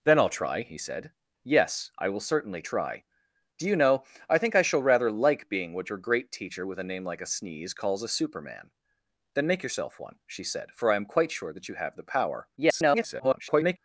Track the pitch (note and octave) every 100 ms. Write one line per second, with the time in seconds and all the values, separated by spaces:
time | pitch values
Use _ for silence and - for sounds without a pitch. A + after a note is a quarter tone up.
0 | D3+ D3+ G2+ - C#2+ D#2+ - D#2 - -
1 | D#3+ _ _ _ B2 C#3+ F#2+ - - -
2 | F#2+ G2 - D3+ G#2+ F2 - G#2+ D2 A1
3 | _ _ _ _ _ - F3+ F#3+ C3+ C3+
4 | - - - D#3+ A3+ G#3 F3 D3+ C3 B2
5 | A#2+ G#2+ C#3+ C#3+ - G2 F2 F2+ F#2 G2+
6 | A2+ A#2+ - - F#2 F#2 F#2+ F#2 F#2 F#2
7 | F#2 E2 F2+ - G2 D#2 F2+ - G2+ G2
8 | A2+ - D#3 E2+ C#2 G1+ - _ _ _
9 | _ _ _ - D#3 F#3 C3+ - D2 -
10 | - - _ - F#2 - - - A2+ G#2
11 | G2+ - E3 - E2+ D#2 - F#2+ D#2 -
12 | - C3+ F#2 B1 - - D#3 - D#3 D3
13 | A3+ A#2+ C3 - - D3+ E3+ F3+